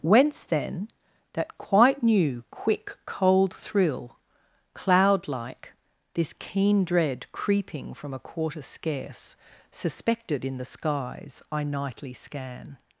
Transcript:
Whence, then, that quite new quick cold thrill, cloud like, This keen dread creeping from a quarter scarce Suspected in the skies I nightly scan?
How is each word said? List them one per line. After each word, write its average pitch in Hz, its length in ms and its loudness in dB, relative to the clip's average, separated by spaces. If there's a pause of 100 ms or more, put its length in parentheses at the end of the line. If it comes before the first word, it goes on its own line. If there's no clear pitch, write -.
Whence, 254 420 4
then, 143 460 -4 (440)
that - 240 -4
quite 247 460 4
new 165 480 2
quick - 540 -4
cold 190 480 4
thrill, 147 640 -2 (560)
cloud 190 540 4
like, 123 460 -8 (420)
This 165 180 0
keen 202 500 2
dread 160 480 0
creeping 190 640 -2
from 139 200 -8
a 131 60 -6
quarter 160 420 -4
scarce - 760 -6 (360)
Suspected 160 720 -2
in 131 140 -4
the 127 80 -6
skies 139 760 -6 (100)
I 151 120 -2
nightly 139 500 -6
scan? 131 640 -10 (240)